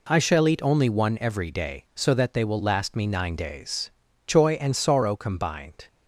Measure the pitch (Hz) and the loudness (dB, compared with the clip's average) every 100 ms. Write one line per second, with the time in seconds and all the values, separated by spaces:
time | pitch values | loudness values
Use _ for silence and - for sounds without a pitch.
0 | - 160 - 170 156 160 139 151 127 104 | 2 2 4 4 4 2 2 2 2 2
1 | 107 113 117 104 82 82 76 69 _ - | 0 0 -4 -4 -6 -6 -6 -8 _ -4
2 | - 127 123 120 110 107 104 98 101 117 | 0 2 0 0 -2 -2 0 -2 -2 -4
3 | 104 95 90 82 78 71 - - - _ | -2 -2 -4 -4 -8 -10 -10 -10 -10 _
4 | _ _ - 165 156 156 139 127 - 139 | _ _ 2 4 4 0 -2 -2 2 2
5 | 107 101 - 90 85 76 71 - - _ | 0 -4 -6 -4 -6 -6 -14 -20 -20 _